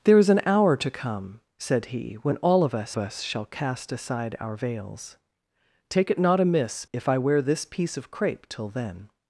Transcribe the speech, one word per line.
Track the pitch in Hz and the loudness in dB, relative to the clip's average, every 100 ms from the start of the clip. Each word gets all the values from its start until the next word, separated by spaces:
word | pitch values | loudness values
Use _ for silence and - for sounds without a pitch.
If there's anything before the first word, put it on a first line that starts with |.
"There | - 214 | 8 8
is | 196 | 8
an | 202 | 4
hour | - 202 202 135 | 4 4 4 2
to | 135 | -2
come," | - 127 104 95 110 _ _ | -6 -6 -6 -8 -16 _ _
said | - 127 | 0 0
he, | - 127 117 | 0 -8 -8
"when | 110 147 - | -4 -2 0
all | 175 185 | 4 4
of | 151 | 4
us | 113 104 117 | 0 -4 -4
us | 101 - | -6 -6
shall | - 113 | -8 -6
cast | 107 - 135 131 - | -8 -6 -4 -4 -8
aside | 127 - 120 117 - | -10 -6 -4 -4 -6
our | 110 107 | -10 -6
veils. | 127 113 95 107 - - _ _ _ _ _ _ _ | -6 -6 -10 -14 -18 -20 _ _ _ _ _ _ _
Take | 190 185 | 0 2
it | 202 | 2
not | 180 185 | 2 4
amiss, | 180 165 117 - - | 4 2 0 -6 -8
if | - - | -4 0
I | 131 | 0
wear | 131 147 | 2 2
this | 131 156 | 0 -2
piece | - - 170 - | -4 -6 -6 -6
of | - | -12
crape | - 196 - _ | -4 -4 -4 _
till | - 104 | -10 -8
then." | 120 113 90 104 _ | -6 -8 -10 -18 _